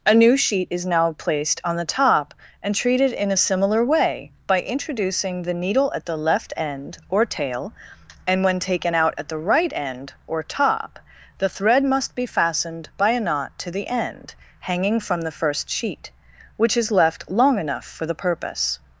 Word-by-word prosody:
A 215 - +6
new 230 +2 +8
sheet 205 -9 +1
is 175 0 -3
now 165 -2 +2
placed 155 +1 -1
on 170 -1 -1
the 170 0 -3
top, 165 - +3 0.3
and 205 - -1
treated 255 +5 +3
in 205 -3 -1
a 195 - 0
similar 195 +5 +3
way, 310 +5 +1 0.2
by 190 -2 +3
introducing 195 - -2
the 175 +1 -2
needle 200 +11 +1
at - - -6
the 165 -2 -3
left 160 +1 0
end 145 +1 -6
or 200 +4 +3
tail; 140 - -4 0.5
and 185 +1 +2
when 185 -1 +2
taken 180 -2 -1
out 160 0 +3
at 145 - -8
the 160 - -4
right 290 - +2
end 135 -1 -6
or 160 0 -3
top, 440 - -1 0.4
the 195 - 0
thread 225 +9 +3
must 270 -1 0
be 250 - -2
fastened 165 -5 -1
by 205 +3 +4
a 245 - +1
knot 150 - -2
to - - -6
the 195 +3 -5
end, 245 -2 -5 0.3
hanging 190 +5 0
from 180 -5 -2
the 160 -1 -4
first 150 -1 -2
sheet, - - -4 0.5
which 230 +2 +3
is 235 -2 +1
left 165 -6 +2
long 245 +4 +4
enough 150 -6 -4
for 160 - -7
the 170 -1 -3
purpose. 160 - -2
185 Hz, 185 wpm, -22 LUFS, 165-230 Hz, 0.5 s, new